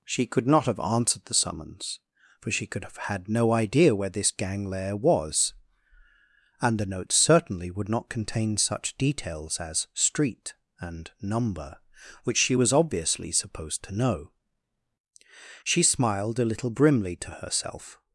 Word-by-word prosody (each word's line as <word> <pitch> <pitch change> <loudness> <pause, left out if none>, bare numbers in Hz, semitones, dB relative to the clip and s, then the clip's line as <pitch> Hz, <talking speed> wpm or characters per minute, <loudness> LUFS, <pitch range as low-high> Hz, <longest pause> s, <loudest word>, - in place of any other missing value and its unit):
She 125 - -2
could 115 - -2
not 155 0 +5
have 120 - -2
answered 115 +1 +1
the - - -14
summons, - - -1 0.4
for - - -8
she - - -1
could - - -8
have - - -17
had 100 -1 -7
no 115 +1 +2
idea 115 - +4
where 100 -1 -4
this 100 +2 +1
gang 100 -1 -6
lair 95 +1 -5
was; 80 -6 +2 1.1
and 115 -3 +1
the 105 - -3
note 95 -2 -8
certainly 110 - +5
would 100 +2 -7
not 115 +2 -3
contain 110 -1 -4
such 100 - 0
details 85 - -3
as - - -2
street - - 0 0.2
and 85 -2 -12
number, 100 - -5 0.4
which - - -2
she 130 - +5
was 125 -1 +4
obviously 140 - +1
supposed 80 -1 -2
to 95 - -12
know. 120 -3 -2 1.3
She 175 - +3
smiled 115 -8 +2
a 120 - +2
little 115 +2 -3
grimly 115 - +3
to - - -10
herself. - - -5
110 Hz, 150 wpm, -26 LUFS, 95-120 Hz, 1.3 s, not